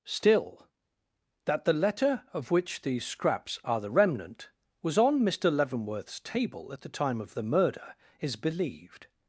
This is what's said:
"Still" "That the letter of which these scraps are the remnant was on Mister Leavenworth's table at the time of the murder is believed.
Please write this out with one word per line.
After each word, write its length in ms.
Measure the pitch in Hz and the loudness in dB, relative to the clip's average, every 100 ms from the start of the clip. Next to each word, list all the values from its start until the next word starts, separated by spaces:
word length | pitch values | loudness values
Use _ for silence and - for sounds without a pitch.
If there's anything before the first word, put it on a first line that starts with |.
"Still" 600 | - - 208 214 87 - _ _ _ _ _ _ _ _ | -10 2 4 4 2 -16 _ _ _ _ _ _ _ _
"That 200 | - 147 | -2 0
the 120 | - 151 | 0 2
letter 460 | 196 208 269 262 _ | 2 2 0 0 _
of 160 | 165 127 | -10 2
which 320 | 170 175 - | 0 2 -6
these 240 | 139 123 | -4 -4
scraps 540 | - - 165 101 - - | -6 -2 0 0 -6 -10
are 160 | - 113 | -2 -2
the 120 | 104 | 0
remnant 580 | 135 202 120 87 113 - _ _ _ | 2 4 2 -8 -14 -20 _ _ _
was 160 | 165 160 | 0 4
on 260 | 247 294 | 4 4
Mister 280 | 214 - 180 | 2 2 2
Leavenworth's 680 | 147 139 127 104 104 - - | 2 0 -2 -4 -6 -8 -14
table 540 | - 240 226 85 - | -6 -4 -4 -6 -12
at 80 | 143 | -12
the 100 | 143 | -12
time 300 | - 143 117 | -4 -2 -2
of 140 | 101 | -6
the 100 | - | -6
murder 540 | 107 165 165 - - - _ _ | 0 2 2 0 -16 -20 _ _
is 160 | 147 117 | -6 -2
believed. 680 | 160 165 160 78 87 - - _ | -4 -2 -4 -6 -18 -20 -20 _